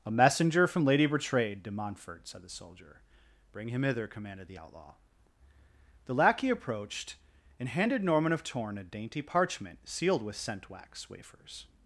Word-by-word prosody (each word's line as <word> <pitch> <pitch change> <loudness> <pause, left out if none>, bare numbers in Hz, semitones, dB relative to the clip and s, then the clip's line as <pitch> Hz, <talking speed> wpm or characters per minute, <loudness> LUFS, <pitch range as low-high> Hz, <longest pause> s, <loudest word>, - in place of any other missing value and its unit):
"A 105 - -7
messenger 165 +9 +6
from 175 -2 0
Lady 140 +2 +6
Bertrade 125 -9 -1
de 105 - -11
Montfort," 100 -4 -10
said - - -13
the - - -23
soldier. 90 +1 -16 0.5
"Bring 105 +3 -10
him 125 +3 -3
hither," 120 -5 -1
commanded 100 -6 -14
the 95 -1 -16
outlaw. 80 -2 -20 1.1
The 130 - -5
lackey 235 - +5
approached 110 - -5 0.4
and 125 - -6
handed 215 - +1
Norman 160 -2 +3
of 165 - -2
Torn 110 -4 -6
a 100 - -11
dainty 110 - -9
parchment 180 +4 -1
sealed 175 - 0
with 105 -1 -9
scent 105 -4 -8
wax - - -14
wafers. 60 +1 -17
125 Hz, 160 wpm, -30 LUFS, 105-160 Hz, 1.1 s, messenger